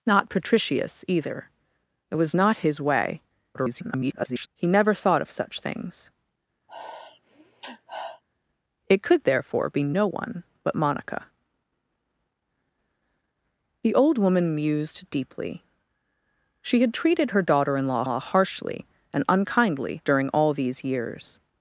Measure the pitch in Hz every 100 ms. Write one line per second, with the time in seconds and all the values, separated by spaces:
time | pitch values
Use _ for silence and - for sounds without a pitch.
0 | - 202 - 190 - 226 - 131 - -
1 | - 175 139 117 - _ _ _ _ _
2 | _ 156 160 170 202 226 156 147 143 131
3 | 76 - _ _ _ - 131 - - 131
4 | 127 - - 123 - _ 170 196 214 202
5 | 196 160 - - - - - - 175 -
6 | - _ _ _ _ _ _ - - -
7 | - _ _ _ _ _ - 233 _ -
8 | - - _ _ _ _ _ _ _ 196
9 | - 339 - 131 - - 147 147 143 170
10 | 208 - - 175 - _ - - 147 -
11 | - - - _ _ _ _ _ _ _
12 | _ _ _ _ _ _ _ _ _ _
13 | _ _ _ _ _ _ _ _ 226 -
14 | 285 269 190 185 170 151 151 151 156 -
15 | - 143 127 - 87 - _ _ _ _
16 | _ _ _ _ _ _ - 240 247 -
17 | 330 359 277 202 170 143 143 139 135 123
18 | 131 123 - 190 190 - - 50 - _
19 | _ 156 - 190 196 - 226 139 117 120
20 | - 139 135 151 151 143 127 127 135 131
21 | 113 - - - _ _